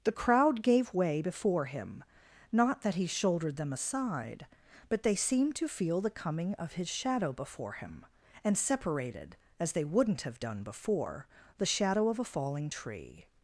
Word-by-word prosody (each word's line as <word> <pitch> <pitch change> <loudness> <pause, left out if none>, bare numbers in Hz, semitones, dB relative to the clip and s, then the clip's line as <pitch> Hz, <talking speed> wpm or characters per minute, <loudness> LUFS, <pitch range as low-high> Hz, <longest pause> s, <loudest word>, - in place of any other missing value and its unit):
The 225 - +3
crowd 245 +2 +5
gave 245 0 +5
way 170 -5 +2
before 180 -1 0
him, 140 +1 -9 0.5
not 240 +4 +4
that 205 -4 +1
he 185 -1 0
shouldered 170 -5 0
them 150 -3 -4
aside, 260 - -3 0.4
but 225 -1 0
they 220 -3 +4
seemed 265 +8 +3
to 325 -1 -1
feel 180 - -1
the 220 +1 0
coming 170 0 -4
of 170 -3 -8
his 175 -1 -5
shadow 255 +4 0
before - - -9
him, - - -12 0.4
and 205 -2 +3
separated 165 - -1 0.2
as 170 -1 -1
they 165 -4 0
wouldn't 210 - +2
have 120 +1 -8
done 110 -4 -6
before 200 - -3 0.3
the 195 - 0
shadow 205 +3 +3
of 230 +2 -1
a 250 - -1
falling 145 -4 -4
tree. 60 - -10
190 Hz, 170 wpm, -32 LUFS, 155-230 Hz, 0.5 s, crowd